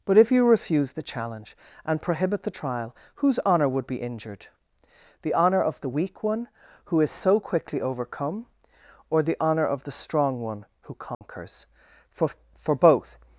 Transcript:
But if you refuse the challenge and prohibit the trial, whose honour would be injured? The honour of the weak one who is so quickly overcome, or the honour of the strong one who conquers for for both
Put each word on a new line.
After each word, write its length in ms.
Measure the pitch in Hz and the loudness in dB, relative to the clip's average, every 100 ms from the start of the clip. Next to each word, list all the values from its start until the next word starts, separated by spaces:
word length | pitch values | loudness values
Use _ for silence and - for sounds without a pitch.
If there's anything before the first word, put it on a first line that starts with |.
But 120 | - 196 | 6 6
if 140 | 226 | 6
you 140 | 254 | 4
refuse 480 | 240 226 - 156 139 | 4 4 2 0 0
the 100 | - | -6
challenge 520 | - 120 117 110 107 - - - | -8 -8 -8 -10 -16 -20 -20 -14
and 160 | - 156 | -6 -4
prohibit 420 | - 156 190 196 | -2 -2 -2 -2
the 140 | - - | -6 -6
trial, 400 | 143 123 117 - - - | -6 -6 -8 -12 -20 -2
whose 240 | 277 233 | 0 2
honour 280 | 202 175 143 | 2 2 2
would 180 | 131 123 | 0 -4
be 160 | 131 | -6
injured? 460 | 120 117 110 101 - _ _ _ _ - - _ | -6 -8 -12 -14 -16 _ _ _ _ -20 -20 _
The 120 | 156 | -4
honour 280 | - 175 190 | 2 2 2
of 200 | - - | 0 -2
the 80 | 139 | -6
weak 360 | 135 185 - | -4 -4 -4
one 260 | 214 220 240 _ - - | -4 -4 -6 _ -20 -20
who 160 | - 160 | -2 0
is 100 | 151 | 2
so 280 | - 185 208 | 2 2 2
quickly 440 | - 175 - 143 | 2 -4 -2 -4
overcome, 680 | 127 123 120 - 143 208 233 _ _ _ - - _ | -4 -4 -8 -6 -6 -6 -12 _ _ _ -20 -20 _
or 140 | 160 | 0
the 140 | 151 160 | 2 0
honour 260 | 160 160 | 0 2
of 200 | 143 135 | 0 -2
the 80 | - | -4
strong 480 | - - 156 139 127 | -6 -2 0 0 -2
one 240 | 113 104 101 _ | -6 -8 -12 _
who 120 | - | -16
conquers 720 | 127 - 123 - - 87 - - _ _ - _ | -14 -12 -14 -12 -14 -12 -12 -14 _ _ -20 _
for 220 | - 156 - _ | -4 -4 -4 _
for 200 | - - | -10 -4
both 420 | 143 170 123 - - - | 6 6 6 0 -20 -20